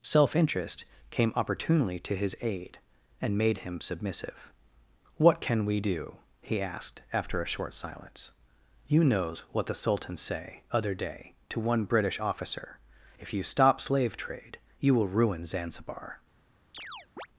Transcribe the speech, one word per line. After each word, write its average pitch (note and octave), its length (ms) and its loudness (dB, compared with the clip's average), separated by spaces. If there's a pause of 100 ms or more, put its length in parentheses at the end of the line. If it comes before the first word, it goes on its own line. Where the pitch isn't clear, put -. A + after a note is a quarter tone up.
Self - 320 6
interest D3+ 500 0 (260)
came A2+ 240 2
opportunely G#2+ 640 0
to - 160 -4
his F#2+ 260 -2
aid, G2 380 -6 (420)
and G#2 160 0
made A2 220 2
him F2+ 200 -8
submissive. - 720 -4 (680)
"What D#3+ 240 6
can A2+ 220 0
we G#2 160 0
do?" F#2+ 420 -4 (220)
he G#2+ 200 -2
asked - 400 -8 (100)
after G2 300 -2
a E2+ 60 -4
short - 280 -6
silence. - 560 -8 (560)
"You D#3 160 6
knows F#2 380 2 (100)
what G#2+ 140 0
the G#2 100 -4
Sultan G2+ 400 2
say, - 560 -6
other G#2 240 0
day, - 400 -8 (140)
to - 100 -4
one A2+ 260 0
British G2+ 360 2
officer, - 600 -4 (400)
If - 140 -10
you F#2+ 80 0
stop C3 380 4
slave C3+ 360 0
trade - 440 -12 (180)
you C3+ 160 4
will G#2+ 140 4
ruin F#2+ 360 2
Zanzibar.' - 760 -8 (1200)